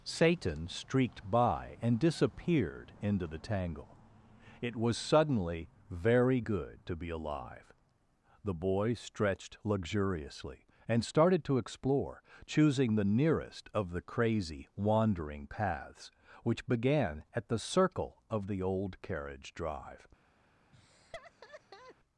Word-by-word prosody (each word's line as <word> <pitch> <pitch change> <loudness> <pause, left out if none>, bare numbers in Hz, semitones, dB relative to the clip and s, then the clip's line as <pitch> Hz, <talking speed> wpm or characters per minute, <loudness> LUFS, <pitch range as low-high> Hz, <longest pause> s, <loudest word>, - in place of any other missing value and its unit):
Satan 165 - +2
streaked 120 0 -1
by 110 - +2
and 115 0 +2
disappeared 150 - +1
into 100 -3 0
the 80 0 -10
tangle. 90 -5 -6 0.6
It 120 -2 -4
was 115 -1 +1
suddenly 115 - +3 0.2
very 125 +8 +4
good 105 -5 -4
to 90 - -6
be 85 +2 -9
alive. 80 -3 -8 0.7
The 100 -2 -2
boy 95 +7 +1
stretched 110 - -3
luxuriously 95 -5 -3 0.2
and 115 -1 +2
started 165 - +5
to 135 -2 +2
explore, 135 +3 -2 0.2
choosing 140 -7 +4
the 105 - +2
nearest 130 +10 +1
of 105 -5 -1
the 90 -1 -5
crazy, 100 - -1
wandering 100 -9 +1
paths - - -5 0.3
which 115 -1 -1
began 125 - +1
at 120 - -5
the 115 - 0
circle 185 - +1
of 110 -4 -3
the 100 -3 -3
old 95 0 -3
carriage 70 -1 -9
drive. - - -8
105 Hz, 115 wpm, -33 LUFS, 85-125 Hz, 0.7 s, started